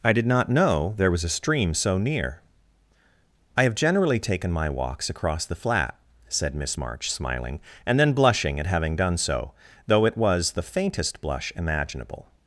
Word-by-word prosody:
"I 115 -2 +6
did 115 +1 +2
not 125 0 +3
know 135 - +3
there 95 -1 +4
was 85 -1 -1
a 85 - -3
stream 90 - +1
so 95 +4 +1
near. 100 - -2 1.1
I 125 - +6
have 125 -4 +2
generally 155 - +3
taken 95 -3 -3
my 80 -2 -1
walks 65 -2 -4
across 80 +2 -3
the - - -7
Flat," - - -1 0.3
said 75 +3 -1
Miss 75 -2 -4
March, 65 +1 -4
smiling, 65 +2 -5 0.2
and 120 +2 +2
then 150 0 +6
blushing 120 - +3
at 75 - -4
having 80 -3 -1
done 90 -1 0
so, 90 - -2 0.3
though 110 +1 +5
it 115 - +1
was 90 -8 +2
the 85 - -4
faintest 185 - -3
blush - - -5
imaginable. 75 -4 -5
90 Hz, 180 wpm, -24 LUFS, 80-120 Hz, 1.1 s, I